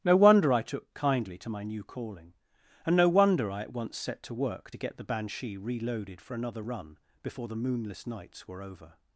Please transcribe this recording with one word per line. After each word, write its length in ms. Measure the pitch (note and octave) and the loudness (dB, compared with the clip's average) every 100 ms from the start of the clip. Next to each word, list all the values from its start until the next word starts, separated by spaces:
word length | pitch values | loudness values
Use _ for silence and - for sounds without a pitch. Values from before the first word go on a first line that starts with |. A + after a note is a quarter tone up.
No 120 | F3+ | 6
wonder 360 | F#3 G3+ G#3+ D#3 | 8 10 10 6
I 120 | A#2+ | 2
took 280 | - C3 _ | 0 -8 _
kindly 420 | - C#3+ C3 G#2 F2 | -2 0 2 -2 -8
to 120 | A#2 | -8
my 140 | G#2+ | -6
new 200 | G#2 G#2+ | -4 -6
calling, 500 | G2 C3 A2+ F#2 E2 _ _ _ _ _ - | -8 -8 -8 -10 -16 _ _ _ _ _ 2
and 80 | |
no 120 | F3+ F3 | 4 6
wonder 440 | F3+ G3+ F3 G#2 | 6 4 4 0
I 100 | G2+ | -4
at 120 | G#2+ | -6
once 240 | B2 A2+ - | -6 -8 -8
set 260 | - A#2 | -8 -10
to 100 | - | -10
work 380 | A#2 C3 F#2 - | -4 -4 -4 -12
to 80 | G2 | -8
get 200 | C3 - | -8 -8
the 60 | |
Banshee 540 | G#2+ A2+ G#2+ - A#2+ G2 | -6 -4 -4 -6 -8 -6
reloaded 640 | G#2 A#2+ A#2 A2+ F#2+ F2+ | -6 -4 -4 -4 -6 -12
for 140 | - | -10
another 280 | A#2 A#2+ A2 | -8 -6 -6
run 380 | G#2+ A#2 D#2 D#2 _ _ | -8 -8 -10 -18 _ _
before 260 | - - A#2 | -10 -8 -6
the 60 | |
moonless 500 | A2+ B2+ B2 G#2+ F#2 | -4 -2 -2 -4 -8
nights 420 | A#2+ A2 - - - | -8 -10 -12 -18 -14
were 140 | F#2 | -12
over. 380 | G2 F2+ D#2+ _ _ | -12 -14 -18 _ _